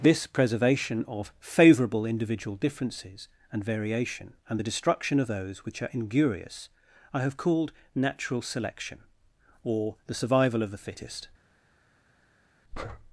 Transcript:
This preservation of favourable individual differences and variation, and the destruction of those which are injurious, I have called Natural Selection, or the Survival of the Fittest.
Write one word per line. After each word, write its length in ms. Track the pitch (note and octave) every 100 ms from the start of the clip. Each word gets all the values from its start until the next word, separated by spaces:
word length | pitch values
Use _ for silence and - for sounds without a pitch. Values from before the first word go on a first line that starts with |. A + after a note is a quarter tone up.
This 220 | C3+ D#3
preservation 800 | - - B2+ A2 B2 C#3 - A2 -
of 240 | G#2+ G#2 _
favourable 680 | - - E3 C3+ A#2+ A2 A2+
individual 480 | A2+ A2 A2 A2+
differences 720 | G2 D3 - B2 - G2 G2 - _ _
and 120 | G#2+
variation, 720 | G#2 A2 G#2+ A2+ B2 - - - -
and 100 | G#2+
the 60 |
destruction 560 | G#2+ - - E3+ - C#3+
of 100 | B2
those 380 | G#2 F#2+ F#2+
which 180 | - -
are 60 | A#2+
injurious, 800 | B2+ A2 B2 D3+ F2+ - - - _ _ _ _
I 80 | C3+
have 160 | C3+ C3+
called 340 | F3+ D#3+ D#3 - _
Natural 480 | C3 C3+ - - B2
Selection, 640 | - B2+ G#2 - - A2+ - _ _ _ _ _
or 320 | B2 A2 G#2+ - -
the 60 | A2+
Survival 480 | A#2 C3 C3 A2+
of 80 | G#2+
the 60 | G2+
Fittest. 500 | - - - - - - _ _ _ _ _ _ _ _ _ _ _ _ _ - - - -